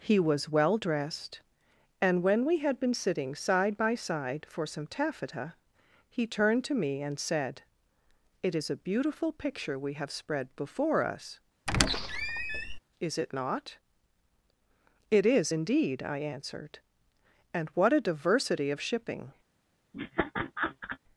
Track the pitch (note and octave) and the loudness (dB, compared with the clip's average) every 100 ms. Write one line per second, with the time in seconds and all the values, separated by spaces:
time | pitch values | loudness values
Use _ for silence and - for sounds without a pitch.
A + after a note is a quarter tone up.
0 | - G#3 D#3+ C#3+ D#3 D3+ D#3 A3 F#3 D3+ | 4 4 6 2 2 4 4 4 0 0
1 | C#3+ - - - _ _ _ _ _ _ | -2 -8 -12 -18 _ _ _ _ _ _
2 | F#3+ F3+ F3+ G#3+ C4+ E4+ C#4+ C4 B3+ A#3+ | 4 4 4 4 4 2 2 0 0 0
3 | G3 E3 C#3 - - F#3 G3+ G#3 A3 A#3 | 0 0 -4 -4 2 2 2 2 0 0
4 | - D#3+ C3 D3+ - - D3+ - D3+ - | -2 -4 -2 -6 -8 -6 -6 -6 -8 -2
5 | D#4 - C3 C3+ C#3+ - _ _ _ _ | -2 -2 -8 -6 -8 -10 _ _ _ _
6 | _ - A#3 - G#3+ A#3+ B3+ C#4 C#3+ C#3 | _ -4 -4 2 4 4 2 0 0 -2
7 | C#3+ C#3+ - D#3+ C3 C#3 _ _ _ _ | -4 -4 -2 0 -2 -6 _ _ _ _
8 | _ _ _ _ F#3 E3 D3 C#3 - G#3+ | _ _ _ _ -2 -2 -2 -6 -2 0
9 | D4 - E4 - D4 - - C3+ C#3+ C#3+ | 0 -2 -4 -2 -6 -6 -6 -4 -4 -4
10 | C#3+ - - D3 C3 - C#3+ - D#4 A3+ | -6 -8 -4 -4 -4 -8 -8 -2 2 2
11 | A#2 - - - _ _ - - - - | 2 -4 -12 -18 _ _ -2 2 2 2
12 | - C6 A5+ A5+ A5+ A5 - - _ _ | -6 -6 -4 -4 -6 -6 -6 -10 _ _
13 | E3+ D#3+ - C3+ C3 A#3 - - _ _ | -4 -2 -4 -4 -2 -4 -6 -20 _ _
14 | _ _ _ _ _ _ _ _ _ _ | _ _ _ _ _ _ _ _ _ _
15 | _ G#3+ G3 C4 D#3+ D#3+ D#3+ D4 G3+ C3 | _ 4 6 4 2 -2 2 2 2 -2
16 | - C#3+ D3+ C3+ - - D3+ - _ _ | -4 -4 -6 -8 -10 -12 -14 -18 _ _
17 | _ _ _ _ _ F3 D#3+ - G#3 D4+ | _ _ _ _ _ -6 -2 4 4 4
18 | G3+ D3+ E3+ A#3+ - E3 C#3+ C#3+ - A#3+ | 2 0 2 2 2 0 0 -2 -4 -4
19 | - - C3 - _ _ _ _ _ - | -4 -10 -12 -18 _ _ _ _ _ -12
20 | - - D4+ - E4+ - - - - - | -6 -4 -2 -4 -8 -4 -6 -6 -12 -12
21 | _ | _